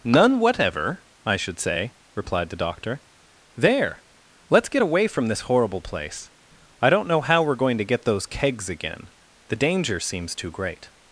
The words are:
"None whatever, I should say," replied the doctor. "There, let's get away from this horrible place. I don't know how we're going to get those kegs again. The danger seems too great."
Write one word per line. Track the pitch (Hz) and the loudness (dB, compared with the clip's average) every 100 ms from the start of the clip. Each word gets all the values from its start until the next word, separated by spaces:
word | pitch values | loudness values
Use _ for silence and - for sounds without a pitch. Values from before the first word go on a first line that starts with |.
"None | 117 131 233 262 | 6 6 6 6
whatever, | 226 247 92 78 80 185 _ _ | 2 2 0 0 -4 -4 _ _
I | 113 98 | -2 -2
should | - 87 | -2 -4
say," | - 85 110 _ _ | -4 -2 -4 _ _
replied | - - 90 82 | -10 -4 -4 -4
the | |
doctor. | 85 85 - 110 135 _ _ _ _ _ - | -4 -6 -4 -8 -10 _ _ _ _ _ 0
"There, | 165 269 107 - _ _ _ _ _ | 2 2 -2 -6 _ _ _ _ _
let's | 214 - | 2 2
get | 277 | 0
away | 196 170 214 | 2 2 0
from | - 113 | 0 -2
this | 107 | -4
horrible | - 123 110 92 | 0 2 2 -4
place. | - 85 76 - - _ _ - - _ | -8 -8 -8 -12 -18 _ _ -20 -20 _
I | 123 | 4
don't | 190 180 | 4 2
know | 160 | 0
how | 131 165 | 4 2
we're | 156 123 | 4 2
going | 131 117 | 2 0
to | |
get | 101 120 - | 0 0 2
those | 101 - | 0 -2
kegs | - 139 117 95 | -2 -2 -2 -8
again. | 85 80 - - _ _ _ - | -8 -8 -10 -16 _ _ _ -8
The | 131 | -2
danger | 143 185 139 90 | 0 0 -2 -4
seems | - 90 85 - | -6 -8 -8 -10
too | 90 | -10
great." | 80 92 78 - _ _ | -8 -8 -8 -18 _ _